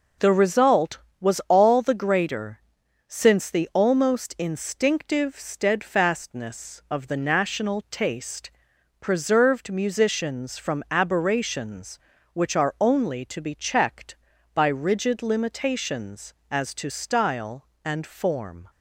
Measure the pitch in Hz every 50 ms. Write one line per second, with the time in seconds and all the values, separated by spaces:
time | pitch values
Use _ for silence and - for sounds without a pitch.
0 | _ _ _ _ - 202 190 190 196 185 - 247 254 277 247 170 156 - - -
1 | _ _ _ _ 185 190 190 - - _ 180 190 208 220 240 254 226 269 254 196
2 | 208 196 196 185 170 156 139 110 107 107 110 _ _ _ _ _ _ _ _ _
3 | _ _ - - - 226 214 185 - - - 175 160 - _ 185 202 240 269 262
4 | 269 262 254 240 - - - - 175 165 160 - - - - _ 262 277 311 302
5 | - - 302 294 294 277 - - - - - _ - 196 214 214 - - - 202
6 | 180 175 165 - - - - 123 120 113 117 - - - - - _ _ 151 143
7 | 131 131 143 139 139 147 156 180 196 - - - 214 208 202 208 - _ - -
8 | 220 165 117 123 - - - - - - _ _ _ _ _ _ _ _ _ _
9 | - - 190 170 147 - 214 226 247 262 269 240 _ - 190 190 196 208 185 208
10 | 220 208 - - - 151 131 123 127 123 - - - - 156 143 - _ 151 175
11 | 190 170 190 175 165 185 214 240 220 - - 143 117 107 104 92 92 - - _
12 | _ _ _ _ _ _ _ 170 175 - - 170 147 139 - _ 202 233 269 285
13 | 240 170 127 123 127 _ - 165 151 156 147 _ - - - 247 196 - _ -
14 | - - - _ _ _ _ _ _ _ _ 160 151 147 143 135 143 180 214 202
15 | - 247 247 226 240 220 220 220 226 226 - - - 269 262 240 - - 147 120
16 | 104 98 101 101 - - _ _ _ _ 143 139 135 - - - - 143 - -
17 | - _ 240 233 220 175 131 120 110 107 120 139 _ _ _ _ _ 156 151 156
18 | 151 - - - - 185 156 131 110 92 85 85 87 101 _ _